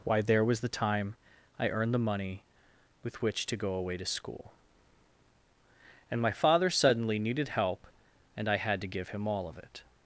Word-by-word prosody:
Why, 110 Hz, -1 st, +2 dB
there 110 Hz, 0 st, +4 dB
was 115 Hz, 0 st, +2 dB
the 125 Hz, -, -2 dB
time 105 Hz, -2 st, -1 dB, 0.5 s
I -, -, +1 dB
earned 110 Hz, +2 st, 0 dB
the 125 Hz, -, +3 dB
money 100 Hz, -4 st, -3 dB, 0.6 s
With -, -, -9 dB
which -, -, 0 dB
to -, -, -1 dB
go 100 Hz, -3 st, -3 dB
away 90 Hz, -1 st, -4 dB
to 95 Hz, -, -9 dB
school, -, -, -5 dB, 1.6 s
And 120 Hz, -, -2 dB
my 115 Hz, -1 st, +2 dB
father 170 Hz, -, +5 dB
suddenly 115 Hz, -9 st, +4 dB
needed 120 Hz, +6 st, -1 dB
help 90 Hz, -, -1 dB, 0.5 s
And 105 Hz, +1 st, -3 dB
I 105 Hz, -, +4 dB
had 100 Hz, -1 st, -1 dB
to 100 Hz, -, -5 dB
give 95 Hz, -1 st, -6 dB
him 105 Hz, 0 st, -5 dB
all 100 Hz, -4 st, -2 dB
of 80 Hz, -, -14 dB
it. -, -, -16 dB
105 Hz, 185 wpm, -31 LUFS, 100-115 Hz, 1.6 s, father